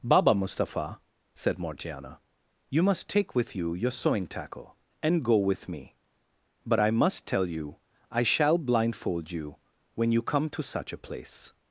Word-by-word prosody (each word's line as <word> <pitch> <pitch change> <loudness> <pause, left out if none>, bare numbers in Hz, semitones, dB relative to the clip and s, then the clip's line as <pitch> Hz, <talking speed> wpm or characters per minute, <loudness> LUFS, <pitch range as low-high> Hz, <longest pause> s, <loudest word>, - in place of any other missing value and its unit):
"Baba 120 - +7
Mustapha," 95 -2 -2 0.4
said - - -1
Morgiana, - - -8 0.5
"you 155 +5 +3
must 195 0 +2
take 205 -6 +1
with 120 -3 0
you 85 -2 -2
your 120 +8 0
sewing 105 -5 0
tackle, - - -10 0.3
and 160 0 +3
go 115 -2 +5
with 95 -2 0
me; - - -10 0.7
but - - +3
I 105 0 +5
must 115 - +2
tell 95 - +1
you, 80 -4 -6 0.3
I 120 +1 +1
shall 150 +7 +5
blindfold 115 - 0
you 75 -4 -7 0.4
when 115 0 +1
you 115 0 +4
come 145 +5 0
to - - -5
such - - -5
a - - -8
place." 60 - -10
115 Hz, 165 wpm, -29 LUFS, 90-145 Hz, 0.7 s, Baba